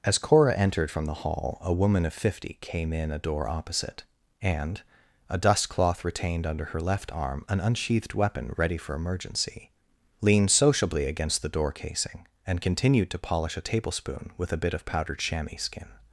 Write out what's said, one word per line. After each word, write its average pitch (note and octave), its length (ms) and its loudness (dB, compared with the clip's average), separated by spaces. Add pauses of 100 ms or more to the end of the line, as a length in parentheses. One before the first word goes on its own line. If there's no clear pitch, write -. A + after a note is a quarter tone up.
As - 140 2
Cora D3+ 380 6
entered F#2+ 340 2
from D#2 200 -4
the D2+ 180 -8
hall, - 360 -4
a F#2 120 0
woman F#2+ 320 4
of D#2+ 80 -2
fifty - 480 -4
came D#2+ 320 -4
in D#2 180 -2
a D2 80 -4
door D2+ 300 -2
opposite, - 560 -6 (360)
and, E2 400 -2 (480)
a F#2 80 -2
dust G2+ 300 4
cloth - 380 2
retained E2+ 420 -2
under D#2 180 -4
her D#2+ 140 -6
left F#2 320 -2
arm, C#2 380 -4
an G2 100 0
unsheathed A2+ 540 0
weapon G2 440 -2
ready E2+ 200 0
for D2 180 -6
emergency, - 760 -6 (500)
leaned G#2 300 6
sociably F#2 540 4
against D#2 380 -2
the D2+ 60 -4
door D2+ 240 0
casing - 520 -8 (220)
and F2 140 0
continued G2+ 500 4
to - 80 -6
polish E2 380 -2
a - 100 -10
tablespoon - 720 -4
with F2 160 -2
a E2+ 40 -2
bit E2 160 0
of E2 120 -6
powdered D#2+ 340 -4
chamois - 400 -4
skin. - 300 -10 (240)